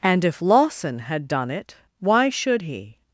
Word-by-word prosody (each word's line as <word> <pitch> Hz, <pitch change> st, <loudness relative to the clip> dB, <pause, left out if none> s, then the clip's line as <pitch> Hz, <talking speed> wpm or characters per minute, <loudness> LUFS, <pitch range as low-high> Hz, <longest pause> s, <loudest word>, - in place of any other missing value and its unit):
And 180 Hz, -1 st, +3 dB
if 170 Hz, -3 st, -1 dB
Lawson 190 Hz, -, +2 dB
had 150 Hz, +3 st, -7 dB
done 130 Hz, -4 st, -3 dB
it 140 Hz, -, -9 dB, 0.2 s
why 230 Hz, +7 st, +3 dB
should 250 Hz, -4 st, -1 dB
he? 115 Hz, -, -12 dB
170 Hz, 170 wpm, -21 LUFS, 135-225 Hz, 0.2 s, And